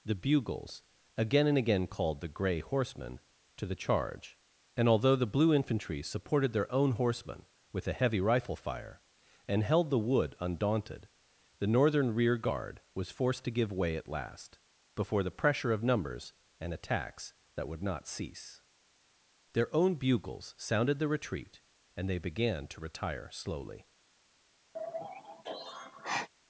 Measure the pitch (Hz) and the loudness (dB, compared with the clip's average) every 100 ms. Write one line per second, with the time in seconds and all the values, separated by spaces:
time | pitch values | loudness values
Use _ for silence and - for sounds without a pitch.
0 | - 101 135 147 98 - - - _ _ | -4 -2 2 2 2 -6 -8 -16 _ _
1 | _ - 110 139 147 143 113 98 90 - | _ -4 2 4 4 4 4 2 2 0
2 | 82 73 85 - 95 82 - 135 127 - | 0 0 -6 -2 0 0 0 -2 -2 -6
3 | 62 64 _ _ _ - 95 90 - 101 | -10 -10 _ _ _ -10 -6 -4 0 2
4 | 57 50 - - _ _ _ - 117 110 | 0 -8 -16 -20 _ _ _ 2 6 6
5 | 131 135 117 127 160 147 - 110 - 73 | 6 4 2 4 6 6 4 -2 -2 -6
6 | - 104 - 147 131 107 98 131 143 110 | -4 -8 0 2 2 0 0 2 2 2
7 | 123 117 - - - _ _ 95 92 85 | 0 0 -8 -12 -14 _ _ -4 -4 0
8 | 123 107 98 123 - 78 - 62 53 - | 2 2 4 2 0 -6 -6 -8 -10 -16
9 | _ _ _ _ - 101 101 160 160 131 | _ _ _ _ -2 0 4 2 4 0
10 | 110 127 76 - 90 85 104 110 - - | 4 2 2 -2 -4 0 0 0 -2 -14
11 | - _ _ _ _ _ 104 117 151 147 | -16 _ _ _ _ _ 2 6 6 4
12 | 127 110 117 120 110 67 50 - _ - | 2 4 4 4 0 -2 -6 -12 _ -6
13 | 92 - 127 127 - 117 110 95 87 80 | -6 0 0 0 -2 0 0 2 0 0
14 | - 76 55 - - - _ _ _ - | -4 -6 -6 -12 -20 -20 _ _ _ -6
15 | 101 104 92 - 151 143 120 107 117 120 | 0 0 0 0 0 0 0 0 2 0
16 | 73 60 - _ _ _ 85 82 - 107 | 0 -8 -12 _ _ _ -8 -6 -4 -4
17 | 58 - - _ _ - 69 80 95 82 | -4 -10 -16 _ _ -8 -6 -4 -4 -4
18 | - - 85 - - - _ _ _ _ | -8 -10 -10 -10 -18 -20 _ _ _ _
19 | _ _ _ _ _ 110 120 156 185 156 | _ _ _ _ _ -2 0 2 2 2
20 | 131 117 87 53 - - - 107 123 143 | 2 2 0 -10 -14 -14 -2 2 2 2
21 | 151 147 - - - - _ _ _ - | 0 -2 -4 -8 -8 -20 _ _ _ -6
22 | 95 90 87 80 117 82 69 - 80 - | -2 -2 -2 0 0 0 -6 -10 -10 -6
23 | 90 67 - - - 76 57 52 - _ | -6 -6 -10 -10 -6 -6 -8 -14 -20 _
24 | _ _ _ _ _ _ _ 659 659 659 | _ _ _ _ _ _ _ -12 -8 -8
25 | 784 762 - - - - - - - - | -10 -14 -18 -16 -12 -12 -12 -16 -16 -14
26 | - - - _ | -6 -4 -6 _